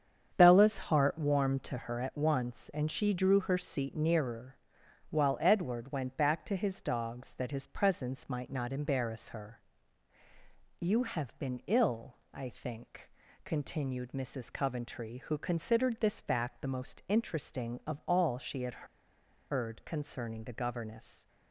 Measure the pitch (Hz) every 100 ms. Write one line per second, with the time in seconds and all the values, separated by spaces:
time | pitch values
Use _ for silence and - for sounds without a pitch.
0 | _ _ _ - 175 180 214 - - 151
1 | 139 - 147 143 135 135 - 143 - 120
2 | 127 - 151 139 123 - - 151 151 -
3 | 208 185 190 196 185 180 - - 139 -
4 | 160 170 127 113 127 - _ _ - _
5 | - 160 143 135 165 208 139 120 123 139
6 | 127 - 147 160 - 190 202 185 - 120
7 | 117 120 - - 127 139 - - 196 175
8 | 127 135 - 123 127 135 123 135 147 135
9 | 117 110 - 113 104 117 _ _ _ _
10 | _ _ - - - - - - 170 226
11 | 240 170 135 - 135 123 - 175 160 113
12 | 123 - _ 147 131 - 127 113 - -
13 | - - - - - 151 - 156 135 127
14 | 123 135 131 135 - - 139 123 120 -
15 | 113 123 - 151 - 170 - 226 254 226
16 | 214 - - 123 120 - 139 131 123 -
17 | - 214 - 156 - 131 117 120 - 147
18 | - 175 160 123 - 135 123 - - _
19 | _ _ _ _ _ 135 113 113 - 151
20 | 143 - 117 113 113 113 120 117 110 113
21 | - - - _ _